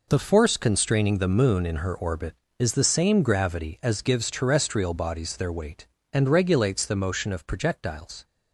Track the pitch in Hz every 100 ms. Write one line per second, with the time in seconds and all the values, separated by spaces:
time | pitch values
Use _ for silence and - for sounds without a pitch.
0 | _ 143 - 202 233 - 120 98 - 110
1 | 104 101 92 98 135 92 87 78 92 87
2 | 85 82 82 - _ _ 120 - - -
3 | 185 214 127 98 95 85 80 - 123 104
4 | - 123 - - 127 147 - 110 90 82
5 | 82 82 82 - 90 85 78 - - _
6 | _ 139 135 165 180 160 101 98 - 101
7 | 95 - 107 92 - 101 156 - - 76
8 | 82 - - _ _